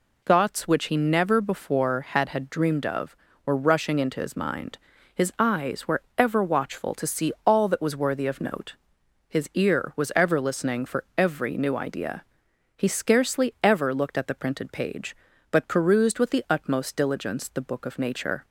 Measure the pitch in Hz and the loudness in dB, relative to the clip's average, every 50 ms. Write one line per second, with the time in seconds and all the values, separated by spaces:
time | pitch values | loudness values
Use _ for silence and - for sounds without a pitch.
0 | _ _ _ _ _ - 180 175 196 214 _ - - - 165 156 - - 156 151 | _ _ _ _ _ 4 4 4 4 2 _ -8 0 2 2 2 2 -2 0 0
1 | 151 151 160 165 180 190 220 226 208 202 190 - - - 143 135 131 131 127 127 | 2 2 2 2 2 2 2 0 0 -2 -6 -6 -2 -2 0 2 2 2 0 -2
2 | 131 - - 143 139 135 - 139 135 139 - 160 165 165 156 147 127 82 80 - | -4 0 0 0 0 0 -4 -6 -6 -6 -2 0 0 2 2 0 -2 -4 -4 -4
3 | - - - _ _ _ _ _ _ 143 143 135 135 156 160 156 - - 151 147 | -6 -8 -12 _ _ _ _ _ _ -2 -2 2 4 4 2 4 2 -2 0 0
4 | 135 131 - - - - - - 78 - - - - - - _ _ _ _ _ | 0 -2 -4 -6 -8 -6 -6 -6 -6 -6 -6 -6 -8 -10 -12 _ _ _ _ _
5 | _ _ _ - 185 185 - - 220 233 208 160 139 135 - - - - 156 - | _ _ _ -2 -2 -2 0 0 2 2 2 0 -2 -4 -6 -6 -4 -4 -4 -4
6 | _ _ _ - 247 240 214 220 196 165 165 143 135 - - - - - - - | _ _ _ 2 2 2 2 0 0 2 2 0 0 -2 -8 -8 -6 -6 -6 -4
7 | - 151 - - 160 151 - _ _ 208 214 220 214 196 180 - 156 156 160 139 | -6 -6 -4 -2 -2 -2 -2 _ _ 4 4 4 4 2 0 0 0 -4 -2 0
8 | 143 139 139 139 135 135 135 - - - - - - - - _ _ _ _ _ | -2 -2 0 0 -2 -4 -4 -4 -6 -6 -6 -8 -10 -14 -16 _ _ _ _ _
9 | _ _ _ _ _ _ - 160 147 - _ 175 190 202 170 135 - - - - | _ _ _ _ _ _ -2 -2 -2 0 _ 2 2 4 4 2 0 -4 -4 -4
10 | 147 - - - 180 170 170 143 131 135 131 - - 131 123 120 127 - - 135 | -4 0 2 2 2 4 2 0 0 -2 -4 -2 -4 -2 -2 -2 -4 -4 -6 -6
11 | - _ _ - 185 180 151 147 123 - - - 139 139 131 113 - - - - | -6 _ _ 2 2 2 2 -2 -4 -4 -2 -2 -2 -2 -2 -2 -4 -6 -6 -6
12 | 80 76 - - _ _ _ _ _ _ _ _ _ _ _ _ - 190 - - | -6 -6 -6 -10 _ _ _ _ _ _ _ _ _ _ _ _ -2 0 0 -2
13 | - - 220 240 262 - - - 262 240 _ _ - 202 220 165 147 131 135 135 | 2 4 4 4 4 0 0 -2 -2 -2 _ _ 4 4 4 4 2 0 0 0
14 | 143 - - 135 131 - 143 _ - 131 135 - - - - - 127 - - - | -2 -2 -2 -4 -4 -4 -6 _ -4 -4 -4 -4 -8 -10 -6 -6 -6 -6 -6 -8
15 | - - - _ _ _ _ _ _ _ - 160 - - - 175 165 175 202 220 | -12 -12 -14 _ _ _ _ _ _ _ 0 0 0 2 0 2 4 4 4 4
16 | 226 226 - - 240 - - 254 - - 160 151 _ - 135 131 127 - - - | 4 2 2 0 0 0 0 -2 0 0 -2 -2 _ -2 -2 -2 -2 -4 -2 0
17 | 143 139 139 131 - 104 101 135 - - _ 131 131 - 123 - - 131 - - | 0 0 0 -4 -4 -6 -6 -6 -8 -6 _ -8 -6 -6 -8 -8 -8 -10 -6 -4
18 | 131 123 127 - - - 92 - _ _ | -4 -4 -4 -6 -4 -4 -6 -6 _ _